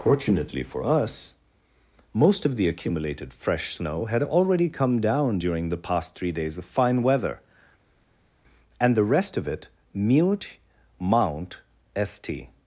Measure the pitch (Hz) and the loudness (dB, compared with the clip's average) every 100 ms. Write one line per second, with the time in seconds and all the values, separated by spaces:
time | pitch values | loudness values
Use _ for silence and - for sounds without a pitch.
0 | 113 139 - 85 67 69 64 64 95 156 | 4 2 4 0 0 -6 -6 -4 0 0
1 | 113 - - - _ _ _ _ _ _ | 0 -4 -10 -12 _ _ _ _ _ _
2 | _ 107 160 196 - 120 87 82 90 85 | _ 4 4 4 0 2 0 0 -4 -2
3 | 76 71 65 - - 82 - - 78 78 | -4 -6 -10 -6 -2 -2 -2 -4 -4 -4
4 | 110 117 143 170 190 180 170 - 131 120 | -2 -2 0 2 2 2 0 0 0 2
5 | 104 131 139 98 87 82 85 85 - 87 | 2 2 0 0 0 -2 -2 -4 -2 -4
6 | 82 - 90 82 78 82 - - 123 127 | -4 -6 -4 -2 -4 -6 -4 0 2 2
7 | 120 135 90 57 _ _ _ _ _ _ | 2 0 -2 -6 _ _ _ _ _ _
8 | _ _ _ _ _ _ _ _ 123 110 | _ _ _ _ _ _ _ _ 2 4
9 | 104 147 208 - 73 76 - _ _ 98 | 4 2 0 -4 -4 -8 -10 _ _ -2
10 | 104 139 180 202 - - _ _ _ _ | 2 4 4 0 -6 -14 _ _ _ _
11 | 90 117 92 73 90 - _ _ _ 98 | 0 2 2 -2 -10 -14 _ _ _ -6
12 | 101 - - 71 58 _ | -4 -6 -8 -10 -12 _